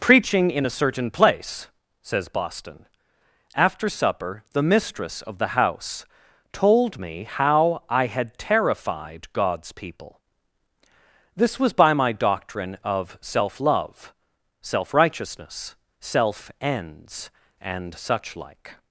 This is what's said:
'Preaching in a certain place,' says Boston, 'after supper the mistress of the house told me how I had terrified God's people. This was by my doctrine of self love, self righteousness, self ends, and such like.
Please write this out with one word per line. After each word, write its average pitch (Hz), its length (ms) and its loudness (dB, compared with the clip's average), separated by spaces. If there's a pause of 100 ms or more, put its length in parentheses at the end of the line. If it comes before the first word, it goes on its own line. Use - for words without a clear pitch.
'Preaching 202 480 4
in 139 160 0
a 127 60 0
certain 127 400 0
place,' - 580 2 (320)
says 98 300 -4
Boston, 82 560 -8 (680)
'after 190 360 0
supper 98 520 -2 (120)
the 143 80 2
mistress 156 580 0
of 101 180 -14
the 107 200 -2
house - 480 -2 (480)
told 226 440 4
me 87 280 -10
how 151 640 2
I 127 180 2
had 117 320 -4
terrified 90 920 -2
God's 90 400 -2
people. - 500 -16 (1120)
This 226 240 0
was 254 140 2
by 156 220 6
my 127 180 2
doctrine 98 680 -4
of 95 380 -4
self - 380 -2
love, 120 540 -2 (480)
self - 320 -4
righteousness, - 800 -2 (240)
self - 520 -2 (100)
ends, 92 680 -8 (280)
and 92 360 -8
such - 400 -4
like. 71 420 -16 (140)